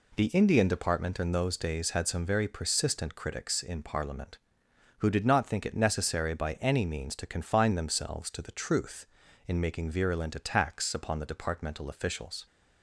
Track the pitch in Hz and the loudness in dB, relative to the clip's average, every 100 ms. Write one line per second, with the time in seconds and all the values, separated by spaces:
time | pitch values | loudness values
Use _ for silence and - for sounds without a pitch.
0 | _ - 110 180 208 143 92 87 - 85 | _ 0 2 6 6 8 6 2 2 0
1 | 87 92 87 87 90 - 85 80 82 87 | 0 -2 0 2 0 -2 -2 -2 0 0
2 | 85 87 87 104 104 - 87 - 143 - | 0 -2 0 0 0 -4 -2 0 0 -2
3 | - - - - - - - 82 - 76 | -4 -4 -6 -6 -4 -6 -4 -6 -4 -4
4 | 73 69 69 - _ _ _ _ _ _ | -4 -6 -10 -16 _ _ _ _ _ _
5 | 107 101 113 139 - 104 - - 110 - | 2 4 6 4 4 -2 -2 2 2 2
6 | - 85 80 80 78 76 131 139 87 76 | 0 0 -2 -2 -4 -2 0 2 0 -4
7 | 67 - - 87 - 110 110 90 78 - | -6 -8 -6 -6 2 4 4 2 0 -2
8 | - 76 - - - - - 151 - - | -4 -8 -8 -10 -10 -10 0 0 0 -14
9 | - _ - - - 87 85 82 80 87 | -16 _ -20 -16 -2 0 0 -2 -2 0
10 | 92 85 80 78 - 104 78 - - - | 2 0 -2 -6 0 0 0 -4 -4 -4
11 | - 78 73 80 - 85 78 76 73 - | -4 -4 -4 -6 -4 -4 -6 -6 -10 -4
12 | 92 - - - - _ _ _ | -4 -4 -10 -12 -14 _ _ _